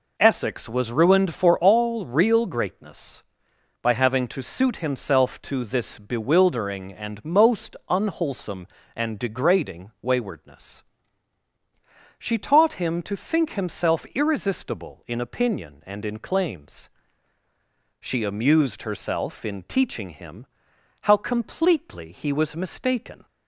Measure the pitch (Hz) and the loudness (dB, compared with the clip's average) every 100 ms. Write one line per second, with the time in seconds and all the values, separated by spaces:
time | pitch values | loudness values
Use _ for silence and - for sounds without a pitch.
0 | _ _ 220 - 113 - - 120 113 123 | _ _ 4 4 -4 -4 -4 -2 0 4
1 | 175 190 190 - 180 170 185 233 233 233 | 6 6 2 4 4 6 6 6 2 -4
2 | 143 127 220 226 226 123 101 _ 76 - | -2 2 4 2 0 -2 -4 _ -20 -16
3 | - - _ _ _ _ _ _ 123 117 | -18 -18 _ _ _ _ _ _ 0 4
4 | 131 127 123 - - - 262 - 160 135 | 4 2 -2 -6 -10 0 0 0 -4 -4
5 | - 135 127 - - 135 110 123 - - | 2 2 2 -2 -6 -4 0 -2 -2 -12
6 | 101 120 107 170 185 131 101 98 95 95 | -6 -4 2 4 4 2 -4 -4 -8 -8
7 | 107 104 156 180 233 226 - - _ 185 | -8 -8 0 4 4 2 -8 -16 _ 0
8 | 208 - 151 127 - 95 90 _ _ - | 0 -2 -4 -4 -8 -8 -10 _ _ -6
9 | 113 104 117 113 147 196 98 85 101 _ | -6 -4 -6 0 2 2 0 -10 -14 _
10 | 120 127 104 80 73 71 - - _ _ | -2 0 -2 -12 -16 -20 -20 -20 _ _
11 | _ _ _ _ _ _ _ _ _ _ | _ _ _ _ _ _ _ _ _ _
12 | - _ - 226 - 294 320 - 170 170 | -20 _ -4 -2 4 6 6 0 -2 -2
13 | - 202 - 330 311 - 185 - 170 165 | -4 -8 -2 0 0 -2 -4 0 0 0
14 | - - 302 277 196 185 - 98 82 69 | -2 -2 0 0 -2 -4 -6 -8 -8 -14
15 | - 120 120 - 240 156 78 73 90 101 | -8 -6 -6 0 0 0 -6 -14 -10 -6
16 | 104 107 - 190 170 85 71 - - _ | -6 -8 -2 -2 -2 -6 -16 -20 -20 _
17 | _ _ _ _ _ _ _ _ _ _ | _ _ _ _ _ _ _ _ _ _
18 | - 127 104 101 127 156 135 - 113 104 | -6 -4 -2 -2 2 2 2 -4 -8 -6
19 | - 87 123 - 107 101 - 262 262 - | -4 -4 -4 -6 -8 -8 -4 -2 0 -4
20 | 95 80 82 85 131 _ _ _ _ _ | -10 -10 -14 -14 -18 _ _ _ _ _
21 | - 208 - 240 - - 320 330 - 87 | 2 2 2 -2 -2 0 2 2 -2 -12
22 | 82 - 143 143 156 160 - - 254 254 | -12 -6 -2 0 -2 -2 -8 -4 -2 -2
23 | - - - _ | -6 -18 -20 _